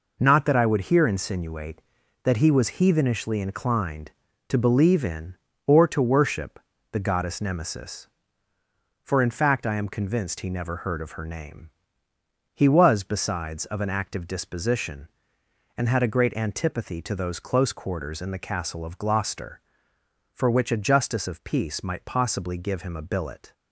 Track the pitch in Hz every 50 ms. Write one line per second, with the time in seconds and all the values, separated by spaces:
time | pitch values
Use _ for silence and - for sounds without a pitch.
0 | _ _ _ _ 131 135 143 151 - - 135 123 117 110 110 101 95 - 170 175
1 | 160 120 98 95 - - 101 90 85 80 80 78 76 78 78 _ _ _ _ _
2 | _ _ _ _ _ 127 123 107 143 160 143 135 117 - - - 185 190 170 151
3 | 139 127 117 - - 113 110 104 95 95 95 - - 123 117 110 95 82 76 78
4 | 78 - _ _ _ _ _ _ _ _ - 123 113 123 120 131 156 175 185 160
5 | 135 90 80 80 80 90 90 _ _ _ _ _ _ - 143 156 170 160 - 147
6 | 127 117 131 143 143 - - - 73 - _ - _ _ _ _ _ _ - 107
7 | 92 104 92 90 85 87 - - 107 98 92 82 78 - - 60 58 - - -
8 | - _ _ _ _ _ _ _ _ _ _ _ _ _ _ _ _ _ _ _
9 | _ - 143 135 123 120 - - 151 147 139 - - 113 107 104 104 98 - -
10 | 101 95 110 120 98 90 - - - 92 90 90 85 85 85 85 - 95 87 78
11 | 80 80 - - 80 80 82 80 78 76 - - 80 78 _ _ _ _ _ _
12 | _ _ _ _ _ _ _ _ _ _ _ _ 147 139 139 170 180 156 117 101
13 | 95 _ 104 98 - - 95 87 82 80 80 78 - - 107 98 104 98 95 98
14 | 98 _ - 98 87 87 92 87 - _ 90 87 87 117 123 117 - - 73 69
15 | 71 - _ _ _ _ _ _ _ _ _ _ _ _ _ - 123 113 127 127
16 | 123 110 - 127 123 120 - 110 110 104 - - - 160 - - 110 - 90 82
17 | - - 107 92 92 87 85 - - - - 127 135 127 - - - 98 90 82
18 | 69 76 78 - 90 95 95 92 - - 104 90 85 - - 82 82 82 87 _
19 | 104 107 107 110 104 - - - - - - - _ _ _ _ _ _ _ _
20 | _ _ _ _ _ _ _ - 131 123 117 127 120 - 120 107 101 - 139 139
21 | - - - 104 - 95 82 - _ - - 135 92 76 - - - 92 90 -
22 | _ - - 127 123 117 - - 87 90 90 90 90 101 98 87 - 90 85 80
23 | 78 - 104 95 82 69 55 - - - _ _ _ _